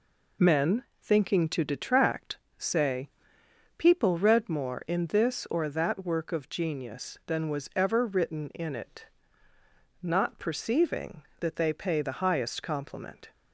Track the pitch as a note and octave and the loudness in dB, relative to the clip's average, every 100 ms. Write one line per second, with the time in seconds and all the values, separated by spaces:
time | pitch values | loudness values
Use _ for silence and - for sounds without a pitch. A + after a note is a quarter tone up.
0 | _ _ _ _ F3+ D3 D3 A3+ - _ | _ _ _ _ 4 6 2 0 -6 _
1 | - G#3+ G3 F#3 E3 - C#3+ C#3+ - B3+ | 2 2 4 2 2 0 -2 -4 0 2
2 | F3 - _ - _ _ - E3 D3 B2+ | 2 0 _ -16 _ _ -4 0 0 -2
3 | C#3 _ _ _ _ _ _ _ E4+ F4 | -8 _ _ _ _ _ _ _ 4 6
4 | G3 E3+ G3+ A3+ A3+ D#3 B2+ B2+ - F3 | 4 4 4 4 2 -2 -2 -4 -2 -2
5 | E3+ G#3 A#3+ - - E3+ D3+ D3 E3+ A3 | 2 2 2 -2 -4 -2 0 0 -2 -2
6 | F3+ E3 D#3+ E3 - - E3 C#3+ B2 A2 | -2 -2 -2 -6 -6 -4 -4 -4 -8 -10
7 | - - - D#3+ D#3 D3 - - F#3+ A3+ | -14 -14 -4 -2 0 -2 -4 0 2 2
8 | A#3+ F#3+ F3 D#3 D3+ - E3 C3 - - | 0 0 0 -2 -6 -6 -6 -6 -8 -14
9 | - _ _ _ _ _ _ _ _ _ | -20 _ _ _ _ _ _ _ _ _
10 | F3 E3+ A3+ - - D#3 - C4 E4+ - | -2 0 0 -4 -6 -6 -2 0 2 -2
11 | C#2+ - _ _ E3 - D#3+ D#3 F#3+ D#3 | -8 -14 _ _ -6 0 -2 -2 -2 0
12 | C#3 B2+ F#3 E3 A2+ - - D3 C#3+ - | -2 -2 0 0 -2 -6 -4 -4 -6 -12
13 | - - - _ _ | -12 -14 -20 _ _